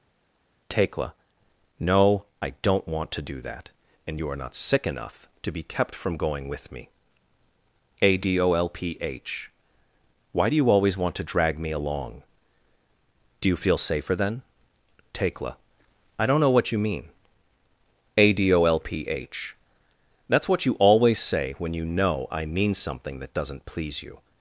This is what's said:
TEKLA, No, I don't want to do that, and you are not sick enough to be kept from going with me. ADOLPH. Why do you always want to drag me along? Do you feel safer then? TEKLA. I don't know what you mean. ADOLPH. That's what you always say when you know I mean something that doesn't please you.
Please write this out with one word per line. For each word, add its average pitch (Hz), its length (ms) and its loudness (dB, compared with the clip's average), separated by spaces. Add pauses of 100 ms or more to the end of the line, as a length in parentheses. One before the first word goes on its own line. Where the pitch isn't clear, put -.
(680)
TEKLA, 92 420 -2 (680)
No, 98 460 4 (160)
I 71 200 -6
don't 98 260 0
want 78 240 -4
to 80 100 -6
do 69 200 -10
that, 60 300 -14 (340)
and 78 140 -6
you 78 120 -4
are 69 60 -6
not 65 200 -10
sick - 320 0
enough 64 420 -10 (120)
to - 100 -6
be 80 120 -8
kept - 320 -6
from 87 220 -4
going 73 320 -4
with 69 220 -10
me. 58 200 -14 (1120)
ADOLPH. 90 1500 0 (840)
Why 92 180 2
do 147 60 0
you 135 140 4
always 98 260 6
want 90 200 -2
to - 80 -4
drag 80 360 0
me 80 120 -4
along? 71 500 -6 (1160)
Do - 80 2
you 90 80 4
feel 87 220 2
safer 80 380 -2
then? 104 260 -4 (720)
TEKLA. 82 420 -4 (640)
I 110 80 0
don't 139 140 2
know 143 100 4
what 127 220 4
you 113 60 0
mean. 104 320 -4 (1080)
ADOLPH. 85 1400 2 (760)
That's 127 180 2
what 185 160 2
you 123 140 2
always 110 420 6
say 69 380 -2
when 82 160 -4
you 82 100 -4
know 82 480 0
I 78 140 -4
mean 98 280 0
something 69 460 -6
that 65 140 -12
doesn't 69 320 -6
please 76 360 -8
you. - 200 -18 (200)